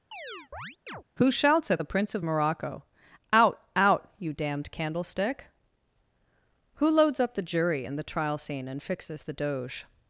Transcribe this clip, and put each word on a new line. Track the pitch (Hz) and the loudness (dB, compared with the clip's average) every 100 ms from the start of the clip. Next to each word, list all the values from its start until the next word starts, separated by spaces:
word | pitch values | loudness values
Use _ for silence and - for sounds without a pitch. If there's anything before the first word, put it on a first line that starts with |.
| _ 855 554 392 285 719 - - - - - - | _ -14 -12 -12 -12 -12 -12 -14 -14 -14 -16 2
Who | 254 | 2
shouts | 254 285 320 - | 4 4 4 2
at | 175 | -2
the | |
Prince | 156 196 208 | 0 -2 -2
of | 208 | -2
Morocco, | 165 156 151 160 143 - _ _ - - _ | 0 2 0 0 -8 -10 _ _ -20 -20 _
'Out, | 220 220 - _ 190 | 6 6 2 _ 4
out, | 202 175 - _ | 6 4 0 _
you | 165 | -8
damned | 151 147 147 147 | -4 -2 -2 -6
candlestick'? | - 156 165 175 - 208 269 - _ _ _ _ _ _ _ _ _ _ _ _ - | -6 -4 -4 -4 -2 -2 -4 -14 _ _ _ _ _ _ _ _ _ _ _ _ 0
Who | 302 | 2
loads | 311 311 269 | 6 4 2
up | 240 | -2
the | - | -2
jury | 175 170 175 147 | -2 0 2 0
in | 123 143 | -2 -6
the | |
trial | - 170 151 147 | -6 -4 -2 -4
scene | - 139 131 | -4 -8 -6
and | 139 | -10
fixes | - 180 - 156 | -6 -8 -6 -10
the | - | -10
doge? | - 147 135 123 - - _ | -4 -4 -4 -6 -10 -14 _